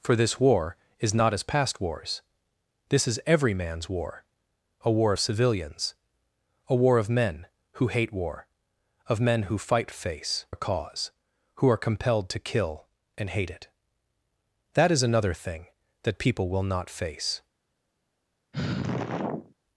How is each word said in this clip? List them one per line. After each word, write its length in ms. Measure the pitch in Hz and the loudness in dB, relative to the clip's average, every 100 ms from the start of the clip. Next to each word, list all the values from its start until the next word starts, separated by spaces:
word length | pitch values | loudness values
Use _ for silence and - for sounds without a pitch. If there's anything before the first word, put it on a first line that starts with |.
For 120 | - | 2
this 240 | 117 113 - | 2 2 4
war 380 | 131 104 80 - _ _ | 4 4 0 -8 _ _
is 140 | 110 | 0
not 200 | 113 113 | 4 2
as 100 | 101 | 2
past 360 | - 147 131 - | -2 0 0 -2
wars; 420 | 90 76 - - _ _ _ _ _ _ _ | -6 -6 -8 -10 _ _ _ _ _ _ _
this 180 | 139 - | 0 2
is 120 | 113 - | -2 0
every 260 | 160 131 | 2 2
man's 340 | 95 85 82 82 | 0 -4 -6 -6
war, 360 | 90 - - _ _ _ _ _ _ | -4 -4 -10 _ _ _ _ _ _
a 60 | 117 | 0
war 240 | 110 110 | 4 2
of 80 | 95 | 2
civilians, 720 | - 107 123 104 76 - - - _ _ _ _ _ _ - | 0 2 2 0 -6 -8 -8 -8 _ _ _ _ _ _ -2
a 60 | |
war 220 | 131 127 120 | 4 6 4
of 120 | 104 | 4
men 380 | 120 113 78 85 _ _ | 0 0 -2 -14 _ _
who 140 | - 120 | -2 0
hate 260 | 123 113 | 2 -2
war, 340 | 95 85 73 - _ _ _ _ _ - | -2 -6 -6 -16 _ _ _ _ _ -4
of 120 | 110 | 2
men 240 | 120 117 | 2 2
who 140 | 95 104 | 0 -6
fight 340 | - 117 110 | 0 0 0
face 520 | - 92 76 - - - | -8 -8 -8 -6 -6 -8
a 120 | - | -10
cause, 500 | - 90 73 - - _ _ _ _ - | -4 -4 -4 -10 -10 _ _ _ _ 2
who 120 | 135 | 2
are 180 | 113 - | 4 0
compelled 440 | 107 123 113 95 | -2 0 0 -2
to 100 | - | -8
kill 460 | - 117 87 78 _ _ _ - | -2 -2 -2 -6 _ _ _ -10
and 140 | 101 | -4
hate 180 | 95 82 | -4 -4
it. 180 | 80 - _ _ _ _ _ _ _ _ _ _ - | -8 -20 _ _ _ _ _ _ _ _ _ _ 2
That 160 | 175 | 4
is 120 | 156 | 4
another 300 | 120 117 101 | 4 2 2
thing 320 | 87 - 80 85 _ _ _ | -2 -8 -10 -14 _ _ _
that 160 | - - | -4 0
people 280 | 120 107 90 | 0 0 -2
will 160 | 95 | 0
not 260 | 95 92 87 | 0 -2 -4
face. 520 | - 85 71 - - _ _ _ _ _ _ _ _ _ _ _ - - - - - - - - - - _ _ | -8 -8 -6 -6 -6 _ _ _ _ _ _ _ _ _ _ _ -4 -2 -2 -2 -4 -4 -4 -4 -6 -12 _ _